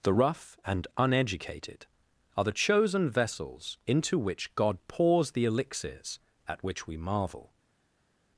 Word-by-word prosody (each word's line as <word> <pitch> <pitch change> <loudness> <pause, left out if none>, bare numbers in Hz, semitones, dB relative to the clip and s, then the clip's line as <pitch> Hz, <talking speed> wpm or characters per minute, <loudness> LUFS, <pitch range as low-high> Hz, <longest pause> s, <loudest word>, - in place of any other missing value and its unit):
The 100 - +4
rough 135 - +2
and 95 -3 -3
uneducated 130 -7 0 0.5
are 100 - +2
the 105 - 0
chosen 205 -4 +4
vessels 115 - -3
into - - +2
which - - -4
God 105 -3 +1
pours 170 -4 +4
the 120 -3 +1
elixirs 115 +4 -4 0.3
at - - -7
which - - -5
we 80 -1 -9
marvel. 95 +2 -4
120 Hz, 130 wpm, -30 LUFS, 100-150 Hz, 0.5 s, The